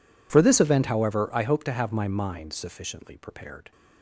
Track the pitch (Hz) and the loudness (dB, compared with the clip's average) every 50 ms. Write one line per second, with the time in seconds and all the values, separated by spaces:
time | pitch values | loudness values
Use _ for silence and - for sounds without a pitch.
0 | _ _ _ _ _ _ - 151 165 254 262 - 170 147 147 135 123 - 117 110 | _ _ _ _ _ _ 6 6 8 8 6 4 4 4 4 2 2 0 0 0
1 | 110 107 101 107 104 - - 120 110 120 151 147 - 147 - 127 120 107 110 110 | 0 0 0 -2 -4 -2 -2 -4 -2 -2 -2 -2 -4 -6 -4 -4 -4 -4 -4 -4
2 | 101 98 98 101 101 98 90 82 78 78 - - - 87 - - - - - 82 | -4 -2 -4 -4 -4 -6 -8 -10 -12 -14 -12 -12 -12 -12 -14 -12 -14 -14 -14 -14
3 | - - - - - - - - - 71 73 - - - _ _ _ _ _ _ | -18 -20 -20 -18 -18 -18 -16 -16 -18 -16 -18 -18 -20 -20 _ _ _ _ _ _